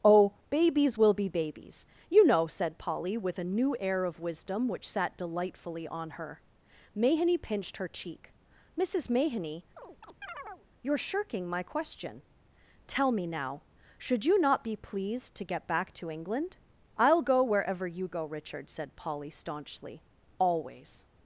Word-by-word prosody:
"Oh, 210 -1 +10 0.2
babies 290 -5 +4
will 220 -1 +7
be 200 -1 -2
babies, 160 -3 -4 0.2
you 415 +4 +10
know!" 165 - +6
said 165 -1 -2
Polly, 180 +5 -3
with 185 -6 -3
a 180 0 -4
new 255 +5 +2
air 190 -1 0
of 170 -2 -5
wisdom 190 +8 -2
which 190 - -4
sat 195 -4 -1
delightfully 170 -2 -6
on 165 0 -7
her. - - -11 0.5
Mahony 325 +10 +4
pinched 205 - -5
her 185 - -4
cheek. 170 -1 -10 0.4
"Missus 360 -5 0
Mahony, 220 - -1 1.2
you're 290 +3 0
shirking 280 - -2
my 175 +1 -2
question. 310 - -6 0.6
Tell 275 -1 +2
me 195 -7 -1
now, 140 -4 -5 0.3
should 250 0 0
you 390 +5 +6
not 275 -7 +4
be 220 -1 -4
pleased 205 +6 -5
to 200 - -7
get 170 -3 -5
back 170 +2 -1
to 170 - -7
England?" 215 - -5 0.4
"I'll 330 +1 +7
go 260 -3 +5
wherever 195 -5 +1
you 180 +2 -6
go, 170 -2 -4
Richard," 155 0 -9
said 155 -3 -6
Polly 145 -3 -6
staunchly. 150 -2 -8 0.4
"Always. 170 - -1
190 Hz, 150 wpm, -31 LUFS, 170-255 Hz, 1.2 s, Oh